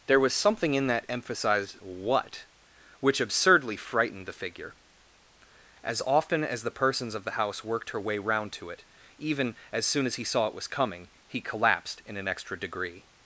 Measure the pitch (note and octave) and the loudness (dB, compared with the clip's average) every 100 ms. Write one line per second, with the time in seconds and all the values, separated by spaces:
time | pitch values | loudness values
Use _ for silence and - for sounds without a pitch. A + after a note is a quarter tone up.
0 | - C3+ C3 - G3+ A3 D#3+ C#3 C3+ A#2 | 4 4 4 4 2 2 0 2 2 0
1 | - B2 - A#2 A#2 G#2 G2 - F#2+ F#2 | -2 -8 -6 -2 2 2 0 -12 -12 -6
2 | G2+ C3 - - - _ _ - - - | 0 0 0 -16 -18 _ _ -20 -20 0
3 | C3+ C3+ A2+ - F#3 F3 B2+ G#2 - A#2 | 2 2 2 4 6 6 4 -8 -2 0
4 | A#2 F#2+ F#2 - F#2 - D#2+ - _ _ | 0 -2 -12 -10 -10 -10 -14 -16 _ _
5 | _ _ _ _ - - - - - A2+ | _ _ _ _ -20 -20 -20 -10 -6 -4
6 | - C#3+ - D#3+ D3+ A#2+ A2+ - C3 C3 | 2 2 2 -2 0 -2 -4 0 0 2
7 | B2 G#2+ G2+ A2+ G#2 - A2 A2+ - A2+ | -4 -6 -6 -2 -2 -2 -4 -4 -2 -4
8 | G#2 G#2 G2+ A2 G#2 - E2+ F2 - - | -2 -2 0 0 -2 -10 -12 -12 -16 -20
9 | - - D3+ C#3+ B2+ A2 - A2+ - D3 | -20 -8 -4 0 -2 -4 -6 -2 2 2
10 | B2+ A#2+ A#2 B2+ G#2+ F#2+ - - B2 F2 | 0 -2 -2 0 0 -2 -8 -2 -2 -2
11 | F2 - - B2+ - A2 A2+ F2 - - | -14 -20 -8 -8 -6 4 4 4 -2 -14
12 | - G2+ F#2+ F#2 - F2+ F#2 F2+ F2+ F2 | -8 -4 -4 -4 -6 -8 -8 -6 -8 -8
13 | - _ | -20 _